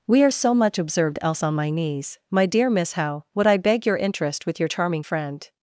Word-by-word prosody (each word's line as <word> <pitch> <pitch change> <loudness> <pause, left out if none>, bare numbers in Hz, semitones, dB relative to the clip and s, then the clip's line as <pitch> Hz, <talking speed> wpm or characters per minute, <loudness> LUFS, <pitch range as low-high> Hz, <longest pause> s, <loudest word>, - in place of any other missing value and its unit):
We 250 +6 +6
are 280 - +6
so 245 -2 +2
much 215 -4 +2
observed 160 -2 -1
else 160 0 -2
on 155 -1 0
my 150 0 -2
knees, 150 -3 -5
my 190 0 +3
dear 230 +7 +2
Miss 180 -7 0
Howe, 150 -3 -4
would 205 +1 +2
I 205 -1 +7
beg 215 +5 +1
your 210 -4 +2
interest 170 -7 -3
with 165 - -3
your 165 -1 -1
charming 170 -2 -2
friend. 150 -2 -6
170 Hz, 235 wpm, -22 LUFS, 155-210 Hz, -, I